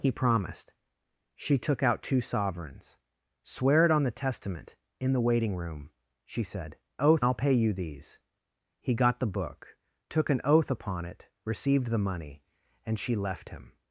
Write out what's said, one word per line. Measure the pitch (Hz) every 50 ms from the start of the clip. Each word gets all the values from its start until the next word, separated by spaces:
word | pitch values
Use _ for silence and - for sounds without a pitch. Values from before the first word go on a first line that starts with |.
He | - 135
promised; | 123 - 131 123 117 110 92 82 87 - - - _ _ _ _ _ _ _ _ _ _ _ _ _
she | - - - 143 131
took | - - 139 - 139
out | 123 110 -
two | - - 139 127
sovereigns. | 120 - - 110 101 98 87 87 82 69 67 - - - - _ _ _ _ _ _ _ _ _ _
"Swear | - - - 123 135 147 156 170
it | 165
on | 160 147
the | 143 123 -
Testament | - - 135 123 - - 101 90 73 - - - _ _ _ _ _
in | 127 131 131
the | 127
waiting | 117 120 120 120 113 107 95
room," | 87 85 85 78 76 71 71 _ _ _ _ _ _ _
she | - - 120
said, | 107 - - 95 78 80 - _ _ _ _ -
"oath | 135 151 160 156 123
I'll | 123 127
pay | - - 139
you | 135 120 113 110
these." | 98 95 90 80 71 67 - - - _ _ _ _ _ _ _ _ _ _ _ _ _
He | _ 127 120
got | 113 123 123 120 _
the | 131 107 90
book, | 104 87 69 69 _ - - - _ _ _ _ _ _ _
took | - 160 147 -
an | 143 113 -
oath | 143 151 165 156 -
upon | 135 - - 104 92 87 85
it, | 87 - _ - _ _ _ _
received | 110 110 - - 139 139 139 127 117
the | 117 107 101
money, | 98 92 87 78 73 71 - _ _ _ _ _ _ _ _ _
and | 107 110 107
she | - - 120
left | 104 98 98 92 - - -
him. | 82 69 64 60 _ _ _ _